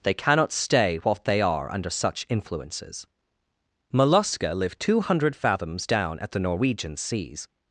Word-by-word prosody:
They 95 - +2
cannot 145 +8 +3
stay 80 -1 +2
what 105 -1 0
they 105 0 +2
are - - 0
under 95 -3 -5
such 85 - -2
influences. 110 -4 -6 0.9
Mollusca 145 - +3
live 95 -1 -3
two 225 +2 +2
hundred 165 -8 +1
fathoms 90 - -2
down 95 -9 -1
at - - -9
the 100 - -3
Norwegian 90 - -1
seas. - - -5
105 Hz, 150 wpm, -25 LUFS, 90-145 Hz, 0.9 s, cannot